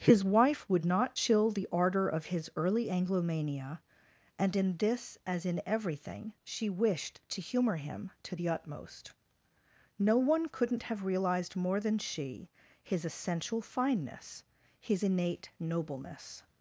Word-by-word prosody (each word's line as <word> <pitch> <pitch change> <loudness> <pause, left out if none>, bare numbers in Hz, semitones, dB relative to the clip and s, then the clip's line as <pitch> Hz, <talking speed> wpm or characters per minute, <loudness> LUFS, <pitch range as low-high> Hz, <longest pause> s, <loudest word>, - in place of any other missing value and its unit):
His 225 -5 +8
wife 230 +9 +5
would 180 -4 +3
not 185 +9 +2
chill 220 -1 +4
the 200 -2 -3
ardor 185 +2 +3
of 160 -1 -2
his 170 -3 -3
early 200 +9 +1
Anglomania, 165 -6 -1 0.6
and 195 0 +2
in 190 -2 +2
this, 230 +6 -1
as 180 0 -2
in 175 -1 -1
everything, 210 +1 -4
she 220 - -3
wished 200 -3 0
to 195 - -3
humor 240 +3 +1
him 160 +6 -7
to 180 - -7
the 175 0 -4
utmost. 160 -3 -6 0.9
No 215 +4 +5
one 315 +5 +3
couldn't 240 -3 -1
have 225 -4 -4
realized 185 -1 0
more 185 +2 +1
than 215 0 +1
she 160 -4 -5 0.3
his 180 -4 -2
essential 180 +7 -3
fineness, 250 - -2 0.4
his 210 -2 -1
innate 180 -3 0
nobleness. 165 -5 -6
190 Hz, 140 wpm, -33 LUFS, 170-220 Hz, 0.9 s, His